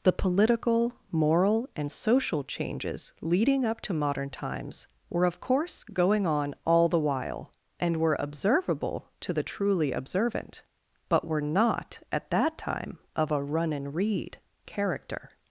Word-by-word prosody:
The 185 - +6
political, 230 +5 +3 0.2
moral 180 - +3
and 145 -2 -3
social 220 - +2
changes - - -5
leading 230 - +3
up 225 0 -2
to 195 - -2
modern 145 -3 -1
times - - -6 0.2
were 175 +1 +2
of 175 -1 -1
course 280 +7 +1
going 200 -1 +2
on 145 -3 0
all 170 +1 +5
the 170 - +3
while, 140 -4 -2 0.3
and 170 -2 +1
were 160 -1 +3
observable 195 - 0
to - - -2
the - - 0
truly 195 -8 0
observant, 195 - -2 0.4
but - - +3
were 155 -2 -1
not 185 +11 +1
at - - -3
that 315 0 +2
time - - -5 0.2
of 155 -1 0
a" 145 -2 +1
run 160 +2 -1
and 140 -1 -5
read" 200 +5 -2 0.3
character. 200 -7 -4
175 Hz, 145 wpm, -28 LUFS, 150-220 Hz, 0.4 s, The